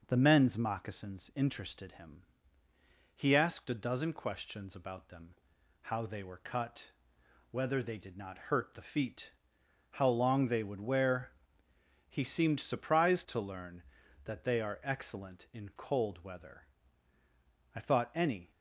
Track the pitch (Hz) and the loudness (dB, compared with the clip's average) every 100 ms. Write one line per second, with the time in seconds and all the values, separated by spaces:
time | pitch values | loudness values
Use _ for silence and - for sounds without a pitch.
0 | - 123 139 151 127 107 113 95 - - | 2 6 8 8 6 4 -2 -2 -6 -8
1 | 107 95 - - 135 - 95 - 95 - | -8 -10 -10 -2 -2 -2 -10 -10 -14 -14
2 | 85 80 _ _ _ _ _ _ _ _ | -18 -20 _ _ _ _ _ _ _ _
3 | _ _ 139 143 170 - - 110 120 127 | _ _ 4 6 4 -2 -6 -4 -2 -2
4 | 160 156 113 98 - 107 95 92 90 92 | -2 -4 -6 -6 -10 -10 -10 -12 -12 -12
5 | - 87 85 - _ _ _ _ - 113 | -14 -20 -20 -20 _ _ _ _ -6 -4
6 | 110 104 95 90 - 127 117 - - _ | -4 -8 -10 -14 -6 -4 -4 -10 -20 _
7 | _ _ _ _ _ 120 131 135 117 110 | _ _ _ _ _ -4 -2 -2 -2 -8
8 | 95 90 95 92 - 139 - - - 151 | -10 -12 -12 -12 0 0 0 -14 -4 -2
9 | 127 - - _ _ _ _ _ _ - | -2 -4 -14 _ _ _ _ _ _ 2
10 | 131 120 127 135 127 117 101 98 107 131 | 4 6 4 4 4 2 -2 -6 0 2
11 | 131 127 127 _ _ _ _ _ _ _ | 4 2 -2 _ _ _ _ _ _ _
12 | _ - 127 - 165 147 - 123 - 156 | _ -4 -2 2 2 2 -2 -6 2 4
13 | 175 180 - 113 98 92 90 87 - - | 6 2 0 -4 -4 -8 -10 -14 -20 -20
14 | - - - 107 - 120 107 104 139 135 | -20 -16 -10 -6 0 0 0 -4 -4 -4
15 | - 101 95 92 - 117 101 - - 139 | -4 -8 -10 -14 -16 -14 -12 -14 -2 0
16 | 107 85 95 90 - - _ _ _ _ | 0 -4 -12 -14 -14 -20 _ _ _ _
17 | _ _ _ _ _ _ _ 98 - 131 | _ _ _ _ _ _ _ -12 2 2
18 | 120 160 170 98 90 _ | 2 0 0 -2 -10 _